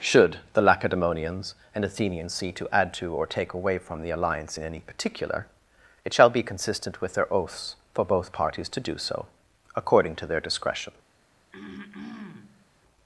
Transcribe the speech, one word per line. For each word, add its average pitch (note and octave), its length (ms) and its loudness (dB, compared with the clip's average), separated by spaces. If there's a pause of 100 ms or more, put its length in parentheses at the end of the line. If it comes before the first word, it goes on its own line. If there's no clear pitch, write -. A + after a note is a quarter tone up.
Should F#2 360 6 (140)
the G#2+ 100 4
Lacedaemonians F2+ 880 2 (220)
and G#2 100 0
Athenians F2+ 480 -2
see F#2 200 -4
to - 180 -8
add F#2 240 4
to E2+ 180 -6
or D#2 140 -2
take - 260 -4
away F#2 240 0
from E2 240 -8
the E2 80 -6
alliance E2 480 -2
in D#2+ 80 -6
any D#2+ 160 -8
particular, - 680 -6 (580)
it - 80 -4
shall B2 160 10
be A#2 120 2
consistent - 600 -6
with F#2 140 -6
their F#2+ 180 0
oaths - 420 -2 (160)
for G#2 140 0
both F#2 260 2
parties E2 380 -2
to - 120 -6
do - 160 -4
so, - 300 -6 (480)
according E2 400 4
to - 120 -10
their E2 120 0
discretion. - 540 -4 (2250)